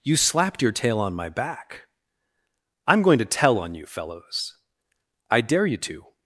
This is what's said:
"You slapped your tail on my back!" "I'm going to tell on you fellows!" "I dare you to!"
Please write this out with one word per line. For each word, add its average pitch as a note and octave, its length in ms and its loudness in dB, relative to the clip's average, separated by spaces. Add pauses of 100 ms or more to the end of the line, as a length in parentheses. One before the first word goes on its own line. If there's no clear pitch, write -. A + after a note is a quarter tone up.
"You D3+ 140 2
slapped F3+ 440 0
your A#2+ 100 4
tail A2 280 0
on G2 140 -2
my E2+ 160 -6
back!" - 580 -8 (1000)
"I'm G3+ 140 4
going F3 180 6
to A2 60 0
tell B2 340 2
on E2+ 160 -8
you D#2 100 -14
fellows!" - 720 -12 (720)
"I A#2 120 4
dare D#3 240 0
you C3+ 120 -2
to!" - 340 -12 (140)